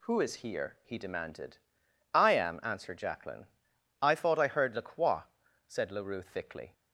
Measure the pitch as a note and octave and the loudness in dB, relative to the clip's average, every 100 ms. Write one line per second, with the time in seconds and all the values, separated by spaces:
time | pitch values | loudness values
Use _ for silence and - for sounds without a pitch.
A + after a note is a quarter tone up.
0 | - A#3 C3+ - A#2 E2 C#2 - _ A2+ | -2 0 0 -4 -6 -4 -4 -8 _ -8
1 | F#2+ F2+ E2 D#2 C#2 - _ _ _ _ | -6 -6 -6 -8 -12 -14 _ _ _ _
2 | _ D#3 G#3+ D#3+ E2+ E2+ A2+ G2 - F2 | _ 6 6 6 2 -2 -4 -6 -6 -6
3 | F#2+ D#2+ - A1 - _ _ _ _ _ | -6 -4 -8 -12 -14 _ _ _ _ _
4 | C#3+ D#3 E3+ D#3 C#3 D3+ C3 A#2+ - - | 2 4 2 2 2 2 0 -2 -8 0
5 | D#3+ E2 - _ _ _ _ - G#2 G2+ | 2 2 -4 _ _ _ _ -4 -4 -4
6 | G2 F#2+ F2 F#2+ - B1+ B1 _ _ | -6 -8 -6 -8 -8 -14 -16 _ _